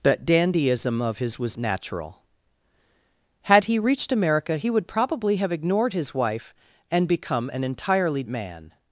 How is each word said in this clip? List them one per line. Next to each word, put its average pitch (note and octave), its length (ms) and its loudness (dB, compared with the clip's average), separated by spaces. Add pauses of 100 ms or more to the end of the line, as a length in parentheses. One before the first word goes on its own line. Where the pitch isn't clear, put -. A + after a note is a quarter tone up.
That C3 220 2
dandyism D3+ 720 2
of A2+ 200 -4
his A#2+ 180 -4
was A#2+ 200 -4
natural. F#2+ 680 -6 (1200)
Had G3+ 220 8
he A3+ 140 0
reached B3+ 320 0
America, D#3+ 460 2
he A3 120 -2
would A3 180 0
probably A3 500 0
have F#3 140 0
ignored F#3 420 0
his E3 200 -4
wife A#2 400 -2 (360)
and F3 180 2
become C3+ 460 -2
an C3 100 -4
entirely D3 640 0
man. F2+ 440 -8 (180)